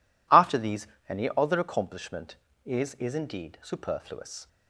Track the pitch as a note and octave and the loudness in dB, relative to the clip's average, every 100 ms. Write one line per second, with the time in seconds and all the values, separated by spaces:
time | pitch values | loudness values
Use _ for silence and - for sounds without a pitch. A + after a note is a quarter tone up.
0 | _ _ _ D3+ F3 C3 G#2+ G#2 - - | _ _ _ 8 8 0 0 -4 -8 -20
1 | - F#2+ A#2+ - D3 F3 F3 - F#2 F#2 | -8 -4 0 2 2 2 0 -4 -4 -8
2 | - E2+ D#2+ - _ _ - B2 C#3 - | -10 -10 -10 -18 _ _ -6 -4 -4 -4
3 | B2 D3 D3+ F#2+ D#2+ - - - - D2 | -6 -4 -6 -8 -10 -16 -10 -8 -6 -6
4 | - - - - - _ | -8 -14 -12 -16 -18 _